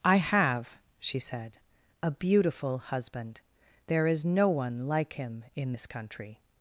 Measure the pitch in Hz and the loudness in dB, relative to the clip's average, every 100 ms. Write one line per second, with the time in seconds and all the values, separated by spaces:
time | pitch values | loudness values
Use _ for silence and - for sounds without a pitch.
0 | 180 196 165 208 151 123 120 - _ _ | 6 4 4 2 4 0 -6 -18 _ _
1 | - 131 - 120 113 - _ _ _ _ | -4 -4 -4 -6 -10 -16 _ _ _ _
2 | 165 143 180 202 175 - 139 127 - 131 | -4 -2 4 6 4 0 -4 -4 -4 -6
3 | - 123 113 110 _ _ _ _ - 160 | -4 -8 -10 -14 _ _ _ _ -2 2
4 | 160 160 165 185 202 151 123 120 135 156 | 2 2 2 4 4 2 -2 -4 -2 -2
5 | 156 - 123 113 113 - 131 120 - 120 | -2 -6 -8 -10 -10 -6 -4 -4 -6 -10
6 | 107 - 104 107 _ _ | -12 -12 -14 -16 _ _